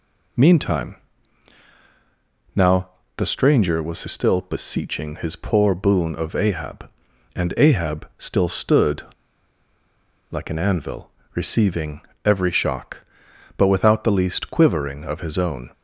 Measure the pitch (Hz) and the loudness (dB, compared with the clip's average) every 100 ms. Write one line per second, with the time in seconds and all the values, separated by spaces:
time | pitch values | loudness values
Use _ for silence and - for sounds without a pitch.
0 | _ _ _ - 151 175 - 76 62 - | _ _ _ 2 4 4 2 -4 -4 -14
1 | _ _ _ _ _ _ _ _ _ _ | _ _ _ _ _ _ _ _ _ _
2 | _ _ _ _ _ - 90 92 90 _ | _ _ _ _ _ 2 4 4 0 _
3 | _ - 98 - 135 143 90 82 80 80 | _ -6 -4 2 4 4 2 0 -2 -4
4 | - - 117 92 - 78 - - 76 - | -4 0 2 0 -2 -6 -2 -4 -6 -8
5 | 78 78 82 - - 107 104 92 98 98 | -8 -6 -6 -6 -2 2 2 2 2 2
6 | 82 80 82 76 104 90 - - - _ | 0 -4 -4 -2 -2 -2 -10 -14 -20 _
7 | _ _ _ - 87 - 147 104 82 78 | _ _ _ -4 -4 2 4 4 -2 -6
8 | - _ - 107 87 - - 147 78 73 | -12 _ -4 0 0 -4 0 2 2 0
9 | - _ _ _ _ _ _ _ _ _ | -10 _ _ _ _ _ _ _ _ _
10 | _ _ _ 78 - 80 98 90 69 58 | _ _ _ -8 -6 -4 0 -2 -4 -10
11 | - _ _ - - - 104 82 76 76 | -14 _ _ -6 -2 2 2 0 -6 -10
12 | _ _ 107 98 90 - - 65 - - | _ _ -2 0 0 0 -2 -4 -10 -20
13 | _ _ _ - - - 98 95 110 110 | _ _ _ -20 -20 0 2 4 4 2
14 | 117 101 92 - - - 156 85 71 71 | 2 0 0 -4 -6 2 2 2 -4 -8
15 | 73 78 82 82 90 65 60 _ | -8 -6 -4 -2 -2 -4 -12 _